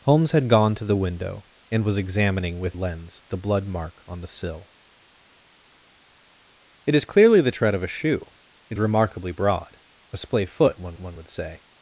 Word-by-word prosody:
Holmes 150 +2 +4
had 150 -7 +2
gone 110 -2 +6
to 105 - -9
the 105 -1 +2
window 95 +1 -5 0.2
and 110 -1 0
was 105 -1 0
examining 95 -3 -1
with 90 0 -6
lens 85 -2 -8
the 95 - -5
blood 100 +1 -2
mark 85 -3 -9
on 90 0 -12
the 85 - -12
sill. 85 -4 -10 2.2
"It 150 - +3
is 150 - +4
clearly 215 0 +8
the 125 -8 +3
tread 110 -4 +1
of 95 - -5
a - - -3
shoe. - - -3 0.4
It 110 - -8
remarkably 110 -4 0
broad; 100 0 -2 0.3
a - - -9
splay - - -2
foot, - - +2
one 90 -2 -13
one 90 -2 -14
would 80 -1 -19
say. - - -10
100 Hz, 180 wpm, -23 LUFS, 90-110 Hz, 2.2 s, clearly